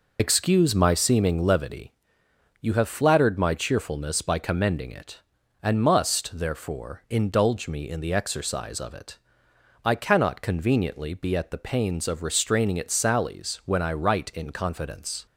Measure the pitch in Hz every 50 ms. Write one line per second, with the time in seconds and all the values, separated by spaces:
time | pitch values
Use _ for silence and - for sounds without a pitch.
0 | _ _ _ - - - - - - 180 185 185 175 147 107 92 90 87 87 -
1 | - - 123 113 101 92 87 82 85 95 95 85 71 64 - - - - _ _
2 | _ _ _ _ _ _ _ _ _ _ _ _ - 113 101 117 113 - - -
3 | 135 156 156 156 139 113 95 98 90 85 82 - - - 135 - - - 78 73
4 | 73 73 78 - - - 82 82 - - 90 87 101 104 87 76 64 62 52 -
5 | - - - - _ _ _ _ _ _ _ _ - 107 110 110 113 143 185 -
6 | - - - - - - - 82 85 80 76 - - - 78 65 57 62 - -
7 | _ _ 117 113 107 101 98 107 104 113 123 101 - - 76 73 73 - 82 80
8 | 78 82 90 101 - - - - - - - 64 57 55 - - - - - -
9 | - - - _ _ _ _ _ _ _ _ _ _ _ _ _ _ 117 120 -
10 | - - 208 190 123 82 - - - - 92 82 80 113 135 120 90 80 - 71
11 | 76 76 90 - - 90 92 87 80 _ - - - - - 127 113 95 87 82
12 | - - 85 80 85 78 - - - - 110 110 113 104 90 85 - - - -
13 | - 113 117 120 92 62 50 50 - - - - _ - 95 90 85 82 80 76
14 | 80 98 107 92 - - - 85 78 73 - - 92 90 82 - 76 69 - -
15 | 80 - - - - _ _